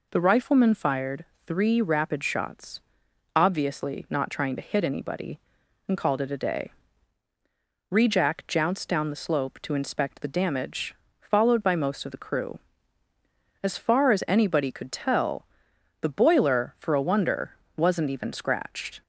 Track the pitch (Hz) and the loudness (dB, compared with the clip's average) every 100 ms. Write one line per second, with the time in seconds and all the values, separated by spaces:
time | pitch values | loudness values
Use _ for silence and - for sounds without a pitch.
0 | _ 185 175 233 - 269 233 220 147 135 | _ 2 4 4 4 4 6 4 0 -2
1 | 135 139 - _ - 165 220 233 190 151 | -4 -8 -12 _ -6 0 2 2 2 0
2 | 156 143 - - - - - - _ _ | 0 -4 -2 -4 -6 -10 -18 -18 _ _
3 | _ _ _ 160 185 170 139 - 143 135 | _ _ _ 2 4 2 -4 -4 -6 -6
4 | - 147 - - 135 131 - 208 160 139 | -4 -4 -4 -4 -4 -4 -2 -2 0 -4
5 | - - - - _ _ _ _ - 190 | -6 -8 -8 -12 _ _ _ _ -6 -2
6 | 151 135 139 139 110 65 - _ _ _ | 0 0 -4 -4 -4 -4 -8 _ _ _
7 | _ _ _ _ _ _ _ _ _ 196 | _ _ _ _ _ _ _ _ _ 2
8 | 233 196 147 - - 165 156 190 - 165 | 4 4 0 -2 -4 0 0 -2 -2 -2
9 | 151 147 - 156 135 - - 143 139 - | -2 -6 -2 -2 -2 -8 -4 -4 -2 -4
10 | 139 - 143 175 185 135 135 - - - | -4 -4 -6 -2 -2 -2 -6 -8 -10 -12
11 | _ _ _ 208 233 233 196 175 139 - | _ _ _ 4 4 4 2 0 0 -4
12 | 139 - - 131 - - _ _ _ _ | -10 -12 -4 -4 -4 -10 _ _ _ _
13 | _ _ _ _ _ _ 196 - - 247 | _ _ _ _ _ _ -6 -2 2 4
14 | 285 196 - 214 208 156 139 - 131 - | 4 2 2 2 4 2 0 -6 -12 -6
15 | - 208 107 67 _ _ _ _ _ _ | 0 0 0 -4 _ _ _ _ _ _
16 | 151 143 262 339 151 127 123 _ - 143 | -6 2 4 6 4 2 -2 _ -2 0
17 | 143 208 151 98 64 _ _ - 170 170 | 2 0 0 -2 -6 _ _ 0 0 2
18 | 147 135 113 - - 120 - - - - | -2 -4 -6 -6 -4 -4 -4 -12 -14 -14